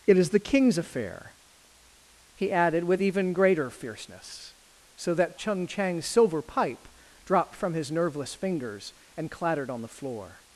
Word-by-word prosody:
"It 200 - +9
is 180 -2 +5
the 205 - +5
King's 245 +1 +4
affair," 170 - -7 1.0
he 195 -1 -3
added 170 -2 +3
with 185 +2 +2
even 195 -1 +1
greater 185 -7 +4
fierceness; - - -13 0.4
so 175 - -2
that 170 -1 0
Chung 200 -4 -3
Chang's 180 -3 -3
silver 220 -10 +4
pipe - - -3 0.4
dropped - - +2
from 190 -5 -3
his 155 -3 -4
nerveless 155 -5 -2
fingers 125 - -6 0.2
and 160 -1 -7
clattered 160 -6 -2
on 120 -3 -7
the 115 - -11
floor. 110 -9 -11
170 Hz, 155 wpm, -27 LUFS, 150-190 Hz, 1.0 s, It